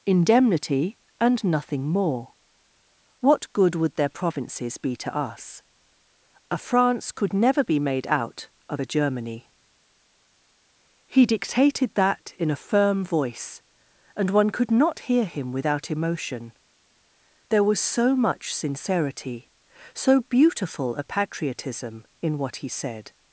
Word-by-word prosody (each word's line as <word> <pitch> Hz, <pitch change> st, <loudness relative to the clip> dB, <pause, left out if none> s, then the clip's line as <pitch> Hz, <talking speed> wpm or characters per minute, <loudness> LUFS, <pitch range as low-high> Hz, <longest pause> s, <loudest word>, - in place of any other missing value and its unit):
"Indemnity, 185 Hz, -, +3 dB, 0.2 s
and 240 Hz, 0 st, +3 dB
nothing 150 Hz, -6 st, -1 dB
more 155 Hz, -9 st, -1 dB, 0.9 s
what 285 Hz, +3 st, +3 dB
good 185 Hz, -4 st, +4 dB
would 160 Hz, -1 st, -1 dB
their 145 Hz, -2 st, +2 dB
provinces 135 Hz, -6 st, -5 dB
be 130 Hz, -2 st, -3 dB
to -, -, -7 dB
us? -, -, -6 dB, 0.9 s
A -, -, -2 dB
France 245 Hz, -1 st, +2 dB
could 200 Hz, -1 st, -3 dB
never 255 Hz, +8 st, +4 dB
be 155 Hz, -, +1 dB
made 135 Hz, -2 st, -2 dB
out -, -, -2 dB, 0.2 s
of 145 Hz, -2 st, -5 dB
a 135 Hz, -, -2 dB
Germany." 125 Hz, -6 st, -3 dB, 1.5 s
He 260 Hz, -2 st, +6 dB
dictated 245 Hz, +3 st, +1 dB
that 195 Hz, 0 st, +1 dB
in 165 Hz, -3 st, 0 dB
a 145 Hz, -, -3 dB
firm 200 Hz, -1 st, +2 dB
voice, 150 Hz, -10 st, -3 dB, 0.5 s
and 195 Hz, -2 st, -1 dB
one 210 Hz, +1 st, +4 dB
could 245 Hz, +2 st, -2 dB
not 285 Hz, +3 st, +2 dB
hear 245 Hz, -2 st, +4 dB
him 140 Hz, -8 st, -7 dB
without 145 Hz, +4 st, -2 dB
emotion, 155 Hz, -7 st, -4 dB, 1.0 s
there 210 Hz, -2 st, +4 dB
was 210 Hz, -1 st, +2 dB
so 245 Hz, +3 st, +2 dB
much 245 Hz, -4 st, 0 dB
sincerity, 140 Hz, -, -4 dB, 0.4 s
so 265 Hz, 0 st, +4 dB
beautiful 225 Hz, -, +2 dB
a 145 Hz, -, -5 dB
patriotism 130 Hz, -, -5 dB, 0.2 s
in 155 Hz, -3 st, -1 dB
what 135 Hz, -2 st, -5 dB
he 135 Hz, -, -8 dB
said. 115 Hz, -6 st, -7 dB
170 Hz, 130 wpm, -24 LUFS, 140-225 Hz, 1.5 s, He